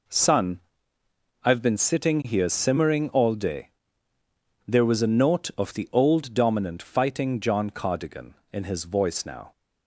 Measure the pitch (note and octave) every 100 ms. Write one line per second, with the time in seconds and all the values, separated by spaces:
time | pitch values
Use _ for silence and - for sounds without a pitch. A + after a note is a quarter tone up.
0 | _ - - D3 F#2 F2 _ _ _ _
1 | _ _ _ _ B2 B2 A#2+ G#2 - E3
2 | E3 D#3 A#2+ G#2+ F2+ - - C#3 D#3 D3+
3 | D3+ C3+ A#2 A2 G2 C#2+ - _ _ _
4 | _ _ _ _ _ _ - A#2+ A#2 A2+
5 | A2+ A2+ C#3 F3 - - G2 - - A#2+
6 | C#3 D#3+ C3+ A2+ A#2 A2 F#2 F2 - -
7 | C3+ C3+ C3+ B2 A#2 G#2 G#2 - F#2+ F2
8 | D#2+ - B1+ _ _ G2+ F#2+ F2+ E2+ G2+
9 | F#2 - - B1+ - _ _ _